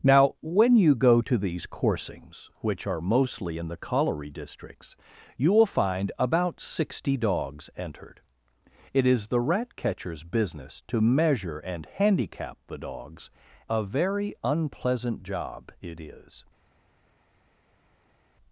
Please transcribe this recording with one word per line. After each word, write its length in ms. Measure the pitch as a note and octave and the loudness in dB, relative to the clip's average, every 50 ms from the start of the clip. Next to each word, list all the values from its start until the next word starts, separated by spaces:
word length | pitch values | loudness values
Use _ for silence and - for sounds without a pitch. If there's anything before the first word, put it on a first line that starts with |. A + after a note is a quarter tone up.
| - | 6
Now, 300 | C3+ C3+ C#3 C3+ C3+ - _ | 6 6 8 6 4 2 _
when 360 | - D#3 E3+ G3 A3+ B3 B3 | -8 0 2 4 6 6 6
you 180 | A3+ F#3 D#3 C#3 | 6 8 6 6
go 260 | A2+ C3 B2 A#2+ A#2+ | 6 6 6 6 6
to 160 | A#2 - B2+ | 4 2 0
these 300 | G#2 G2+ F#2 E2+ F2 - | 0 2 -2 -2 -4 -8
coursings 840 | - - - - A2+ F#2 D#2+ - - E2 - E2 D#2+ - - - - _ _ | -10 -8 -2 0 0 0 0 -4 -12 -14 -16 -18 -20 -20 -20 -20 -20 _ _
(which 260 | - A2 G2+ - - | -2 -2 -2 -2 -4
are 140 | G2+ F#2 E2 | -4 -4 -2
mostly 580 | E2+ F#2 A2+ C3 C3+ B2 - - F#2+ F2 E2 D#2+ | 0 2 2 2 2 0 -2 -6 -6 -6 -4 -4
in 80 | E2+ | -4
the 100 | D#2+ E2+ | -6 -8
colliery 540 | - - - B2 C3 D#3 D3 F2 D2 D2 D2 | -8 -6 -2 -2 0 0 0 -2 -4 -6 -10
districts) 640 | D2 D#2 D2+ - - - - - - _ - - - _ _ - - - - - - | -10 -10 -12 -12 -14 -16 -16 -18 -18 _ -20 -20 -20 _ _ -20 -20 -20 -20 -20 -6
you 160 | - B2 E3 G3+ | -2 0 4 6
will 140 | A3 A3+ | 4 4
find 440 | G#3+ - C3 G#2 F#2+ F#2 F#2+ G2 F#2+ - | 4 2 0 0 0 0 -2 -2 -4 0
about 420 | - B2+ B2 D3+ F3 F3+ F3+ - - | -2 0 0 2 0 0 -2 -4 -8
sixty 580 | - - - - D#3 - - - - C#3+ C#3 | -16 -10 -4 -4 -4 -4 -4 -6 -2 -2 -2
dogs 520 | B2 A2+ G#2 F#2 D#2+ C#2+ C#2 D2 D2+ - - _ | 0 0 0 0 0 -2 -4 -8 -14 -18 -14 _
entered. 440 | - F#2 E2 D2+ - - - - - _ _ _ _ _ _ _ _ _ _ _ _ - - - | -8 -8 -8 -8 -12 -16 -18 -20 -20 _ _ _ _ _ _ _ _ _ _ _ _ -20 -2 0
It 120 | C3+ B2+ | 2 4
is 220 | B2+ B2+ A#2 G#2 | 4 4 4 2
the 120 | - B2+ A#2+ | 0 0 0
Rat 360 | A#2+ C3 F3 G#3+ A#3+ _ _ | 2 2 0 0 -2 _ _
catcher's 480 | - - A2+ F2+ - - F#2 E2 D2+ D#2 | -4 -2 -2 -2 -2 -6 -8 -8 -8 -8
business 580 | E2 - A2+ A2 F2+ - D2 C2 - - - _ | -2 0 0 0 0 -2 -10 -12 -12 -16 -18 _
to 140 | - - A2+ | -4 0 2
measure 580 | A2 A2+ B2+ D3 E3 D#3+ C#3+ G#2+ F#2 F2 D2+ D2+ | 4 4 4 4 4 2 2 0 -2 -6 -6 -6
and 260 | - F#2 F2+ E2+ - | -6 -6 -6 -6 -8
handicap 720 | - - - G3 G#3+ G3+ D#3 A2 F2 - - D3+ C3 - _ _ | -12 -2 0 2 2 2 2 0 -4 -4 -8 -8 -10 -10 _ _
the 140 | - D#3 D3 | -12 -10 -8
dogs, 500 | - C#2 - B2+ - - E2 D2+ - - _ _ _ - - - _ - | -8 -8 -8 -10 -12 -14 -16 -18 -20 -20 _ _ _ -20 -20 -20 _ -4
a 140 | A2+ A2 | -2 -2
very 520 | G#2+ G2 G#2+ C3+ F3 F#3+ G3 G3+ G#3 G3+ - _ - | -2 -2 -2 -2 -2 0 -2 -4 -4 -6 -6 _ -2
unpleasant 800 | A#2+ D3 E3 D#3+ C#3+ - - - B2+ B2+ A#2 A2+ A#2+ G#2+ - F#2+ | -2 0 0 -2 -2 -4 -4 -2 -2 -2 0 -2 -4 -4 -4 -6
job 480 | F#2+ G2 F2 D#2 C2 A#1+ A1 - - - _ | -6 -6 -6 -6 -6 -10 -12 -16 -18 -18 _
it 180 | - F2 E2 D#2+ | -12 -12 -10 -10
is. 460 | D#2+ D2 C#2 C#2+ - - - - - _ _ _ _ _ _ _ _ _ _ _ _ _ _ _ _ _ _ _ _ _ _ _ _ _ _ _ _ _ _ _ _ _ _ _ _ _ _ _ _ _ | -12 -14 -14 -18 -20 -20 -20 -20 -20 _ _ _ _ _ _ _ _ _ _ _ _ _ _ _ _ _ _ _ _ _ _ _ _ _ _ _ _ _ _ _ _ _ _ _ _ _ _ _ _ _